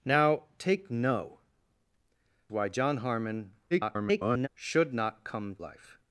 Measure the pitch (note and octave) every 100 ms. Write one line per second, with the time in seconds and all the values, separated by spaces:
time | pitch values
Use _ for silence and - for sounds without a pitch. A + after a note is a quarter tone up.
0 | C3 D3 D3+ D#3 - _ F3+ F#3+ - A#2
1 | B2+ A#2 - - _ _ _ _ _ _
2 | _ _ _ _ _ G#2+ G2+ G2 C3+ C#3
3 | B2 A2+ A2 A2 G2 - _ F3 G#2+ G#2
4 | G#2 G#2+ G#2 B2 C3+ _ - D#3+ D#3+ A#2+
5 | A2 - - A2 G2+ F#2+ D#2+ - - -
6 | _